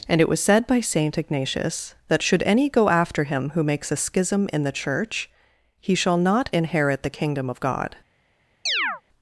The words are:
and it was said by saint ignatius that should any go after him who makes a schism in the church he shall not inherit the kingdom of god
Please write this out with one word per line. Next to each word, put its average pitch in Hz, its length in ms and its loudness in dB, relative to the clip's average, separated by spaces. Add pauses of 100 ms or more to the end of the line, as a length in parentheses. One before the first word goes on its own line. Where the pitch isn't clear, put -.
and 165 140 4
it 160 80 4
was - 120 0
said 220 260 4
by 247 140 2
saint 151 360 0
ignatius - 760 -4 (120)
that 156 140 2
should 175 220 2
any 254 260 2
go 220 200 4
after 170 340 0
him 139 280 -2
who 165 120 0
makes 147 280 -2
a 147 60 -2
schism 196 540 0
in 151 120 0
the 139 80 -2
church - 580 -6 (500)
he - 160 2
shall 175 220 2
not 190 340 2
inherit 151 520 0
the 143 60 -4
kingdom 139 400 -4
of 123 100 -8
god - 360 -4 (1300)